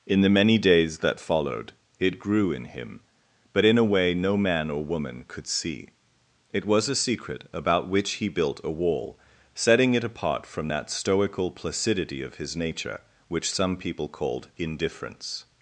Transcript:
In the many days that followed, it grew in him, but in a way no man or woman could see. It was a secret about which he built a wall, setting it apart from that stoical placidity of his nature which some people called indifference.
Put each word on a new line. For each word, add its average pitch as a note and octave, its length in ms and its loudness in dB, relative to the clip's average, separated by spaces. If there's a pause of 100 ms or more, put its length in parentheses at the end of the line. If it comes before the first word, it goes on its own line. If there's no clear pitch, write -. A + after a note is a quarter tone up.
In G2 140 4
the G2 80 6
many G#2 280 6
days E2+ 420 6
that - 200 0
followed, C2+ 540 -2 (240)
it F#2 200 0
grew G2+ 340 0
in B1 140 -6
him, A#1 360 -14 (500)
but G2 140 4
in A#2 120 8
a A#2 60 4
way F#2 300 2
no F#2+ 240 0
man E2+ 320 0
or D2+ 140 -4
woman C#2 440 -6
could - 180 -14
see. - 440 -6 (640)
It F#2+ 120 -2
was G#2 220 4
a C3+ 80 -2
secret - 560 -4
about E2+ 380 0
which G2 220 0
he G#2 180 -4
built D#2 340 -2
a D#2 60 -4
wall, D#2+ 500 -2 (340)
setting B2 400 4
it A#2+ 100 0
apart F2+ 420 -4
from D#2 240 -8
that D2+ 240 -6
stoical F#2+ 580 0
placidity D#2 720 -4
of C2 140 -10
his D2 200 -8
nature D#2+ 440 -6 (280)
which E2 240 -4
some F#2 240 0
people D#2 320 -6
called B1+ 480 -6
indifference. - 920 -8 (160)